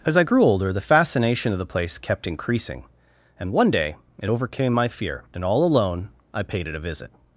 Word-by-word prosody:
As 155 +2 +2
I 180 - +8
grew 245 +5 +4
older 95 - +3
the 100 - -3
fascination 125 - +3
of 95 - -4
the 95 - -5
place 90 -1 -2
kept - - -4
increasing, 120 - -3 0.5
and - - -7
one - - +5
day 75 - 0 0.2
it 100 - -4
overcame 125 +2 -1
my 120 0 +2
fear - - -7
and 90 - -8
all 140 - +2
alone 105 - +1 0.3
I 105 - -2
paid 90 -4 -6
it 80 - -7
a - - -7
visit. 80 -5 -9
105 Hz, 210 wpm, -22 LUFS, 90-130 Hz, 0.5 s, I